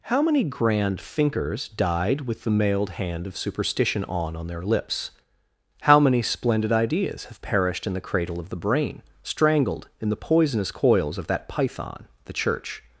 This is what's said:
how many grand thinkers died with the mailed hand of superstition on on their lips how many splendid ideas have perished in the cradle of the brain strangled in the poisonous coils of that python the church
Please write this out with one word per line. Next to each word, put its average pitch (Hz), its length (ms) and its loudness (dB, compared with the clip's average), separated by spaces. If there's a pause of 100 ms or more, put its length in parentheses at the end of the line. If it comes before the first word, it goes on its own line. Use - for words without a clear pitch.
how 269 180 2
many 302 200 4
grand 107 560 2
thinkers 113 680 -2
died 95 540 0
with 120 220 -6
the 117 60 -2
mailed 101 420 2
hand 87 360 -4
of 92 100 -10
superstition - 680 -2
on 82 300 -4
on 82 120 -6
their 85 160 -6
lips - 480 -2 (680)
how 147 180 6
many 127 240 4
splendid 110 480 0
ideas 117 540 0
have - 160 -18
perished 92 440 0
in 98 80 -2
the 92 80 -4
cradle 87 380 -2
of 85 100 -10
the 95 60 -6
brain 104 480 -2 (180)
strangled 147 680 0 (100)
in 110 100 -2
the 104 80 0
poisonous 143 540 2
coils 95 480 2
of - 80 -8
that - 200 -2
python - 600 -6 (180)
the - 80 -12
church - 500 -4 (160)